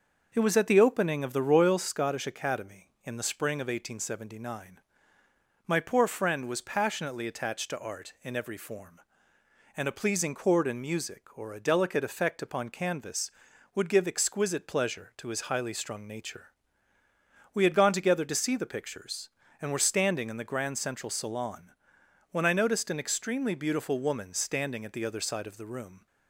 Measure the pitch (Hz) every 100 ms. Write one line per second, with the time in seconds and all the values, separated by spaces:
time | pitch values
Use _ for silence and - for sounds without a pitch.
0 | _ _ _ 233 220 208 202 196 247 240
1 | 175 151 135 135 135 156 175 185 - -
2 | 139 139 - - 139 120 98 98 _ _
3 | - 117 117 - 147 147 123 120 - 110
4 | - 107 107 110 120 113 92 90 _ _
5 | _ _ _ _ _ _ - 165 - 247
6 | 226 - 185 151 123 123 - 202 214 -
7 | 147 123 117 - 117 113 - - 113 95
8 | - _ 131 123 120 104 - 104 90 85
9 | _ _ _ _ _ _ _ - 139 -
10 | 214 196 165 139 196 170 143 120 135 165
11 | - - - - 110 104 123 170 185 156
12 | 131 - 170 - 139 135 120 - 180 165
13 | 101 - - _ - - _ - 170 196
14 | 180 - - 202 208 170 - 147 120 -
15 | 92 - 123 110 - 127 120 107 - 104
16 | 104 110 - - - _ _ _ _ _
17 | _ _ _ _ - 208 185 170 196 190
18 | 185 170 151 147 - 247 - 110 - -
19 | - - - _ _ _ 147 143 - 196
20 | 196 165 113 113 113 135 139 135 143 127
21 | 117 - 113 117 120 90 87 _ _ _
22 | _ _ _ 170 170 180 226 220 - 151
23 | - - - 254 254 156 151 156 - 131
24 | 139 135 92 92 - 139 139 117 107 120
25 | 113 107 - 110 104 101 107 127 101 92
26 | _ _